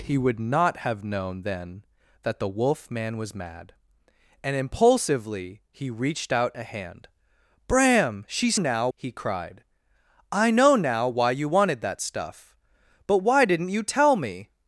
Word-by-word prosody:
He 140 Hz, -, -1 dB
would 125 Hz, -3 st, 0 dB
not 155 Hz, +10 st, +1 dB
have 115 Hz, -5 st, -5 dB
known 95 Hz, -3 st, -6 dB
then 90 Hz, 0 st, -8 dB, 0.4 s
that -, -, -4 dB
the -, -, -3 dB
wolf 125 Hz, +10 st, -2 dB
man 115 Hz, -1 st, -6 dB
was 110 Hz, -1 st, -9 dB
mad, 85 Hz, -3 st, -13 dB, 0.7 s
and 140 Hz, 0 st, -2 dB
impulsively 130 Hz, -, +1 dB
he 135 Hz, -2 st, -9 dB
reached 130 Hz, +7 st, -3 dB
out 120 Hz, +1 st, +1 dB
a 115 Hz, -, -9 dB
hand. 105 Hz, -7 st, -12 dB, 0.6 s
"Bram, 220 Hz, -, +4 dB
she's 235 Hz, -3 st, +1 dB
now," 125 Hz, -, 0 dB
he 130 Hz, -, -10 dB
cried. -, -, -8 dB, 0.7 s
"I 220 Hz, +5 st, +3 dB
know 270 Hz, +5 st, +7 dB
now 125 Hz, -, 0 dB
why 120 Hz, -1 st, +1 dB
you 145 Hz, +4 st, -3 dB
wanted 170 Hz, -, +2 dB
that -, -, -5 dB
stuff! -, -, -8 dB, 0.5 s
But 200 Hz, 0 st, +4 dB
why 250 Hz, +7 st, +5 dB
didn't 175 Hz, -3 st, 0 dB
you 215 Hz, +4 st, -2 dB
tell 285 Hz, +6 st, +4 dB
me! 100 Hz, -, -7 dB
125 Hz, 155 wpm, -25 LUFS, -, 0.7 s, know